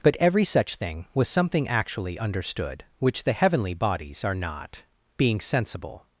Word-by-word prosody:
But 150 -2 +6
every 175 +5 +5
such 190 - +3
thing 85 +1 -7
was 130 -3 +3
something 175 -5 +2
actually 95 -6 -2
understood, 100 -5 -5
which 130 -2 +1
the 130 - +2
heavenly 125 - +2
bodies 85 -7 -3
are 100 -1 -1
not, 80 -5 -8 0.3
being 115 -5 +3
sensible. - - -2
110 Hz, 155 wpm, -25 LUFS, 90-145 Hz, 0.3 s, But